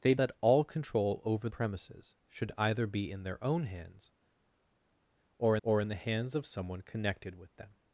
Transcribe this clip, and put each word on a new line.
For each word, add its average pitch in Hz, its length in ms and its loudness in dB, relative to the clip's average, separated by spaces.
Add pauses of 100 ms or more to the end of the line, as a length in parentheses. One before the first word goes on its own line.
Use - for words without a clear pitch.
They 131 160 6
that 131 240 0
all 131 220 8
control 104 640 0
over 110 240 0
premises - 680 -6 (100)
should - 300 -8
either 110 300 2
be 101 240 -4
in 95 120 -10
their 95 220 -6
own 156 200 0
hands, 90 480 -12 (1300)
or 110 240 6
or 107 180 4
in 104 80 -2
the 104 60 -4
hands 113 400 -4
of 151 120 -2
someone 92 360 -8
connected 101 520 -4
with 87 220 -20
them. 104 180 -20 (180)